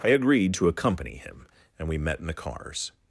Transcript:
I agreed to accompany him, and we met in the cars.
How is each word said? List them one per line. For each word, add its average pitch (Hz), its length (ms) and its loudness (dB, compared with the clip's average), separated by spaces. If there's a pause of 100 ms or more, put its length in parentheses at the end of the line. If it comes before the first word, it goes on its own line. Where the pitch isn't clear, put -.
I 104 40 2
agreed 127 480 4
to 90 120 2
accompany 87 500 0
him, - 280 -18 (320)
and 80 100 -6
we 80 120 -2
met 76 200 -2
in - 60 -12
the 80 80 -4
cars. - 580 -10 (180)